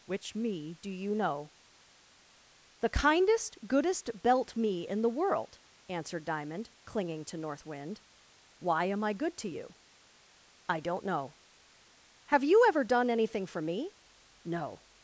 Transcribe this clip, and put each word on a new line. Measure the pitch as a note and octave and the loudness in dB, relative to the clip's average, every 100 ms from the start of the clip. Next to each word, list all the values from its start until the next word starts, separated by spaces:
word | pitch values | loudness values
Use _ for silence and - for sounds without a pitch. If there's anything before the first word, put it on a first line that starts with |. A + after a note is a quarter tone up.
"Which | - F#3+ - | -4 -6 -4
me | G#3 A3+ F3+ D3+ E3+ | -4 -2 -2 -6 -10
do | G3+ | -10
you | F#3 G3 | -6 -2
know?" | G#3+ F#3 C#3+ D3+ - - - - - - - - - - - - - | 0 0 -2 -8 -18 -20 -20 -20 -20 -20 -20 -20 -20 -20 -20 -20 -4
"The | A3+ | -2
kindest, | - C#4+ D#4+ F#4+ A4+ - - G3 | 2 4 4 4 4 0 -6 0
goodest, | C4+ E4 F#4 - G3+ | 2 2 -2 -4 0
belt | A#3 B3+ - | 2 4 0
me | A3+ A3 F3 - | -2 0 0 -2
in | G3+ | 0
the | A#3 | 0
world," | A#3+ F#4+ - A2 - - - - | 0 0 0 -4 -14 -20 -20 -8
answered | F3 D#3 E3+ | -8 -6 -6
Diamond, | D3+ D#3 D3 E3+ A3+ - | -4 -4 -4 -8 -10 -16
clinging | - A3+ F3 D#3+ | -6 -4 -4 -6
to | D3+ E3 | -8 -8
North | D#3 D3 | -8 -8
Wind. | D#3 D3 C#3+ G#3 - - - - - - | -10 -10 -10 -12 -14 -20 -20 -20 -20 -8
"Why | F3+ D#3+ | -2 0
am | F3+ G3+ | 0 0
I | G#3+ | -2
good | G3+ D#4+ - | -2 -4 -4
to | G#3 | -8
you?" | B2+ - - - - - - - - - - - | -8 -12 -18 -20 -20 -20 -20 -20 -20 -20 -10 -2
"I | E3 | -2
don't | E3+ F3+ | 0 -2
know." | G3 E3 C3+ - - - - - - - - - - | -2 -2 -4 -12 -20 -20 -20 -20 -20 -20 -20 -20 0
"Have | C#4+ | 2
you | C#4+ G#4 A#4 | 6 8 8
ever | D#4 | 6
done | A3 B3 B3 | 2 2 4
anything | A3+ A3 G#3+ F#3 | 2 2 0 -4
for | F3 | -4
me?" | D#3 F3+ F4+ - - - - - E3+ | -4 -4 -6 -10 -20 -20 -20 -14 -6
"No." | E3+ C#3 G2 - - | -6 -6 -10 -20 -20